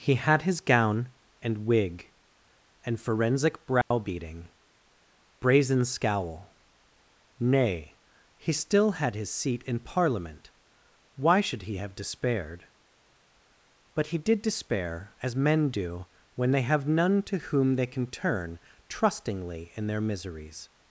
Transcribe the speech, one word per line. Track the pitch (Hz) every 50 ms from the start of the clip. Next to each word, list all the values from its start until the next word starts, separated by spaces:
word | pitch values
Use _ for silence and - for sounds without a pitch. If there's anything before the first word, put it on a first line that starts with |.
| -
He | - 135
had | 120 - 156 156 156
his | 156 185 180 160
gown | - - 127 120 113 107 104 110 123 127 - _ _ _ _ _ -
and | 117 113 107 107
wig, | 110 120 113 101 90 85 85 - - _ _ _ _ _ _ _ _ _ _ _ _ _ _ -
and | 123 120 110
forensic | - 123 110 107 113 117 131 135 143 160 - - _
brow | - 131 123 123 _ 120 120
beating, | 101 101 90 87 85 78 80 82 87 - _ _ _ _ _ _ _ _ _ _ _ _ _ _ _ _ _ _
brazen | - 127 131 143 139 127 135 127 123
scowl; | 120 - - - 110 104 101 92 85 80 82 95 - _ _ _ _ _ _ _ _ _ _ _ _ _ _ _ _ _ -
nay, | 120 123 135 139 131 107 92 82 78 - - _ _ _ _ _ _ _ _
he | _ - -
still | 151 - - - - 202 214 214 185
had | - 147 127 98
his | 104 104 -
seat | - - - 143 120 113 -
in | - 120
Parliament. | 117 - - - 180 180 156 123 98 87 80 76 78 - - _ _ _ _ _ _ _ _ _ _ _ _ _
Why | 135 131 160 180 202
should | 202 - - 107 87 98
he | 104
have | 90 98 101 95
despaired? | - 98 - - _ - 123 120 101 80 76 85 87 - - _ _ _ _ _ _ _ _ _ _ _ _ _ _ _ _ _ _ _ _ _ _ _ _ _
But | 165 151
he | - 170
did | 160 156 214 226 208
despair | 226 220 - - - _ 120 101 90 85 82 85 98 - - _
as | - 127 120
men | 131 139 147 156 156 151 139
do | 113 104 92 85 87 87 90 _ _ _ _ _ _
when | - 123 127
they | 135 139 123
have | 120 151 147 135
none | 147 156 165 170 185 202 202
to | 196 - 202
whom | 170 - - - 139 135 131 131
they | 127 127
can | 123 - 131 123
turn | 123 - - - 185 127 95 85 82 85 - _ - - - _ _
trustingly | - - - 208 - - - - 101 95 90 87 85 82 85 - -
in | 113 107
their | 107 107 107
miseries. | 110 110 104 90 - 92 80 78 78 78 80 - - - _ _ _ _